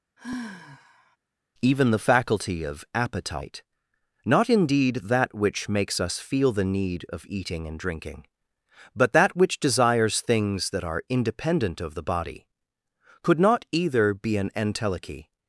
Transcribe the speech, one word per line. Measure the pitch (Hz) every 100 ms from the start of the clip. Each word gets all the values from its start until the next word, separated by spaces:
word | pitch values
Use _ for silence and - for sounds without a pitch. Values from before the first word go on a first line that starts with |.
| _ _ 240 254 226 185 143 139 _ _ _ _ _ _ _ _
Even | 123 139 127
the | 107
faculty | - 127 127 104 - 85
of | 76 73 -
appetite, | 120 120 95 - 73 69 - _ _ _ _ _ _
not | - 156 233
indeed | 226 156 139 131 117
that | 92 123 127
which | 107 101 - -
makes | 104 98 -
us | 90 -
feel | - 135 135
the | 104
need | 95 98 95 87 -
of | 85 -
eating | 98 92 85 80
and | 80
drinking, | 90 80 76 71 _ _ _ _ _ - - -
but | 123
that | 156 190 175
which | 180 -
desires | 143 120 120 120 110 -
things | - 113 104 98 -
that | 95
are | 85 82 -
independent | 127 113 - 160 170 104 78
of | 82
the | 80
body, | 80 87 80 64 _ _ _ _ _ _ _ _
could | - 160
not | 196 233 -
either | 160 175 127 104
be | 101 110 104
an | 98
entelechy. | 107 107 101 107 87 - 69 - _